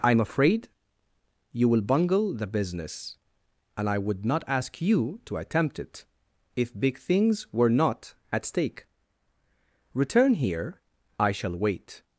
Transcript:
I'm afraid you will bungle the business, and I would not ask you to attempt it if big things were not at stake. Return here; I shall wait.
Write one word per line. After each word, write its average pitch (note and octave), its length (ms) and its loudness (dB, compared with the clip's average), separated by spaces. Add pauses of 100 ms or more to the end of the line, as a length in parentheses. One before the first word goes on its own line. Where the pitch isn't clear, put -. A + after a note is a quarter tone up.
I'm A#2 160 4
afraid D#3 480 0 (840)
you A#2+ 180 2
will A#2 120 4
bungle F3 520 0
the G#2 140 -6
business, F2+ 680 -6 (600)
and G#2 100 -2
I G2+ 100 0
would G2+ 280 -4
not C#3 220 0
ask - 340 -4
you F3 440 0
to F#2+ 120 -6
attempt D3+ 400 -2
it - 280 -12 (500)
if A#2+ 220 -2
big C3+ 200 0
things G#3 540 0
were A#2 180 4
not B2+ 440 0 (180)
at - 140 -4
stake. - 400 -4 (1040)
Return A#3+ 420 2
here; G#2+ 460 -2 (380)
I G#2 140 2
shall F#2+ 220 -4
wait. F#2+ 480 -4 (160)